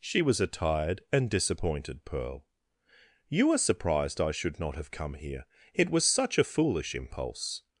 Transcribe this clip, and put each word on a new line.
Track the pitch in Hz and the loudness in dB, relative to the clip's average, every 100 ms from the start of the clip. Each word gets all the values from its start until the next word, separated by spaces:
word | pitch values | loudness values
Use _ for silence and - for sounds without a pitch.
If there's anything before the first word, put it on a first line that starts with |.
She | - 202 | 0 2
was | 151 107 | 2 2
a | 92 | 0
tired | - 82 78 78 92 _ | 0 0 2 0 -4 _
and | 139 123 | 0 2
disappointed | 95 - 90 90 73 67 71 | 0 0 0 0 -2 -6 -12
pearl. | - 71 62 65 _ _ _ _ _ - _ _ _ | -6 -6 -4 -8 _ _ _ _ _ -20 _ _ _
"You | 151 294 | 2 4
are | 320 | 4
surprised | - - 85 76 71 - | 2 2 2 2 0 0
I | 78 | -2
should | 76 87 76 | 0 -4 -2
not | 78 | -4
have | 73 78 | -4 -10
come | - 76 | -8 -8
here! | 69 71 67 - _ - | -8 -8 -8 -12 _ -8
It | - 175 | -2 2
was | 165 | 4
such | - - 262 - | 4 2 2 2
a | |
foolish | - - 156 85 - | 2 2 2 2 -2
impulse." | 62 64 - 64 - - - _ _ | -6 -6 -6 -6 -6 -8 -10 _ _